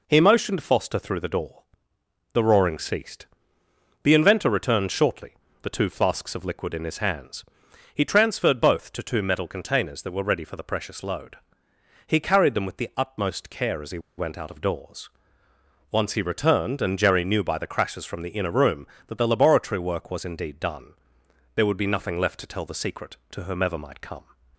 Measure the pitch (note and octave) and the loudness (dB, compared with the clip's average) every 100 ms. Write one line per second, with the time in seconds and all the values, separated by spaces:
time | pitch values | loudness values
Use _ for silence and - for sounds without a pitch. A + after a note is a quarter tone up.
0 | _ D3+ F3 A3+ - G3 - A#2+ - G2 | _ 6 6 6 2 -6 2 0 2 -6
1 | - F#2 E2+ F#2 D2+ - _ _ _ _ | -4 -4 -2 -2 -4 -14 _ _ _ _
2 | _ _ _ A#2+ A2 G#2 F2+ D#2 - F2+ | _ _ _ 0 6 6 6 0 -4 -6
3 | - - - _ _ _ _ _ _ _ | -6 -20 -20 _ _ _ _ _ _ _
4 | C#3 D#3 D#3+ A3 C#3+ G2+ - A2 G2 - | 4 6 6 4 4 2 2 2 0 0
5 | C#3+ - - _ _ _ - - G2+ - | 0 0 -18 _ _ _ -10 -2 -2 2
6 | F#2+ - - F2+ F2+ - F2+ E2 D#2+ - | 0 2 -8 -8 -8 -6 -6 -6 -6 -4
7 | G#2 D#2 C2 - - _ _ - - - | -4 -4 -10 -18 -18 _ _ -20 -12 -4
8 | D3 G3+ A3 - E3 B2+ D3+ F2+ - - | 2 2 2 2 0 4 4 2 -4 -12
9 | - A#2 F#2+ F#2 F2 G2 - C3+ E2+ D2 | -4 -2 0 -2 -4 -8 -2 -2 -2 -8
10 | F#2+ F#2 G2 F2 D#2 E2 - F#2 - - | -8 -4 -2 -2 -4 -12 -6 -6 -6 -12
11 | F#2+ F2 C2+ - _ _ _ _ _ _ | -8 -8 -10 -20 _ _ _ _ _ _
12 | _ D#3 - G3 E3 G#2+ F#2+ - A2+ - | _ -2 4 4 4 2 -4 -4 -6 -4
13 | C3+ - G2 - - - A#2+ E2 D2 F2 | -4 -2 -2 -2 -14 -6 -4 -4 -6 -10
14 | - - E2 D2+ D#2+ D2 G2 D#2 C#2+ - | -10 -6 -6 -6 -12 -4 -4 -4 -10 -20
15 | - _ _ _ _ _ _ _ _ A2 | -20 _ _ _ _ _ _ _ _ 0
16 | G#2 - F2 E2+ D#3 A#2 E2+ C#3 G2+ F#2+ | 0 -2 -2 0 2 2 0 -2 -2 2
17 | G2+ F#2 F2 G#2 E2+ D#2+ - - G#2 - | 4 4 2 0 0 -4 -4 -4 -4 -6
18 | - F2 F2 G2+ F2 G#2+ C3 D2 - - | -10 -8 -8 -4 -2 2 2 0 -12 -20
19 | _ A2 A#2 A2 D3 C#3 - G2 F2 E2+ | _ -4 0 4 6 6 2 -4 -2 -6
20 | - F2+ F2+ E2+ E2 D2 F2+ D2+ - _ | -6 -8 -8 -8 -8 -4 -6 -6 -16 _
21 | _ _ _ _ _ - G#2+ F#2+ G2+ G2+ | _ _ _ _ _ 0 0 2 0 -2
22 | - E2+ F2+ - - F#2+ E2 - G2+ - | -2 -2 -2 -4 -10 -8 -8 -6 -6 -8
23 | - - _ - F2+ F#2 F#2 D#2+ D2 - | -16 -18 _ -12 -6 -2 -2 -2 -10 -16
24 | - D2+ _ _ _ | -14 -14 _ _ _